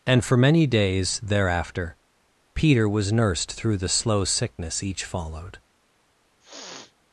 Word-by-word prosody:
And 130 -2 +4
for 130 - +2
many 145 +6 +5
days 95 - 0
thereafter 90 -4 -2 0.6
Peter 125 -9 +3
was 105 0 -1
nursed 110 -9 0
through 110 -2 -3
the 95 -1 -5
slow 105 -3 +1
sickness 85 0 -2
each 95 -2 -6
followed. 85 +1 -11
100 Hz, 120 wpm, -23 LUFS, 90-115 Hz, 0.6 s, many